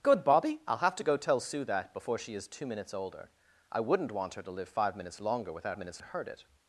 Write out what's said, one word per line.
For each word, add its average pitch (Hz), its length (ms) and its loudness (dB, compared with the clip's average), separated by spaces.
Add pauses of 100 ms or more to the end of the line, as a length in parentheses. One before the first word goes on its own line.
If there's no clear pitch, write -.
"Good, 269 200 8
Bobby! 180 440 6
I'll 117 100 0
have 180 180 2
to - 80 -8
go 147 120 4
tell 143 240 2
Sue 143 260 -4
that 98 280 -2
before 113 240 -2
she 113 160 -8
is 98 140 -8
two - 180 -10
minutes 107 260 -6
older. 90 380 -8 (420)
I 113 100 0
wouldn't 127 300 2
want 95 220 -4
her 101 80 -10
to 90 80 -10
live 92 180 -6
five 104 280 0
minutes 90 260 -10
longer 107 320 -2
without 87 240 -8
minutes 90 260 -12
heard 156 260 -8
it. - 180 -14 (240)